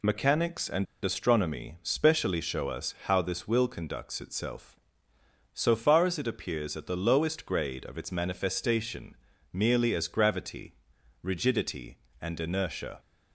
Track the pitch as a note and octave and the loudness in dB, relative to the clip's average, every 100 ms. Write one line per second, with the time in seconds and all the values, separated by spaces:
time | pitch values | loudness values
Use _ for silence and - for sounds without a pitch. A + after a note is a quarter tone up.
0 | G#2 G#2 C3+ D#3 E3+ E3 - F#2+ G2 _ | 0 2 2 2 0 -4 -4 -2 -4 _
1 | F#2+ - - A#2 E2+ C2 A1+ E2+ - - | -4 0 4 4 2 -2 -8 -10 -6 4
2 | D3+ D#3+ G#2+ E2+ - E2 C#2 B1+ - - | 4 4 0 -2 -2 -2 -2 -4 -8 -8
3 | - F#2+ F2 E2+ - A#2+ B2+ - D#2+ B1 | 0 2 2 -4 0 2 2 -2 -6 -8
4 | - - C2+ - D2+ A#1 - _ _ _ | -8 -10 -8 -6 -6 -8 -14 _ _ _
5 | _ _ _ _ _ - B2 A2+ D3 D#3 | _ _ _ _ _ -2 2 4 6 6
6 | F3+ D#3 A#2 - - D#2+ D2+ D#2+ D2 F2+ | 6 0 -4 -6 -4 -4 -2 -6 -4 0
7 | G2+ C3+ D#3+ - - F2+ C#2+ C2 - C#2+ | 4 4 2 -4 -2 0 0 -4 -8 -8
8 | - F2 F2+ F2+ F#2+ - B2 A2+ - C#2 | -4 -2 -2 -2 -2 0 0 0 -2 -10
9 | G#1+ - _ _ _ F#2 A2 A#2+ A#2+ F2 | -12 -20 _ _ _ 0 4 4 4 2
10 | - - G#2+ F#2 - B1+ G1+ _ _ _ | -2 2 2 2 -8 -12 -14 _ _ _
11 | _ _ F#2 F2 B2 A2 - C#2 A#1 - | _ _ -4 2 2 2 -2 -6 -12 -16
12 | _ - E2+ D#2+ E2 F#2+ F2+ - A#1+ G1+ | _ -10 -6 -4 -2 0 -2 -4 -8 -10
13 | _ _ _ | _ _ _